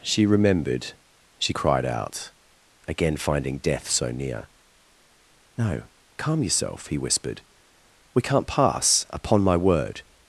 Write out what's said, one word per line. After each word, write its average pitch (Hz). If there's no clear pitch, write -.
She -
remembered, 98
she -
cried 65
out, 57
again 80
finding 69
death -
so 62
near. 62
"No! 90
calm 156
yourself," -
he 76
whispered. 64
"We 127
can't 135
pass, -
upon -
my 92
word!" 85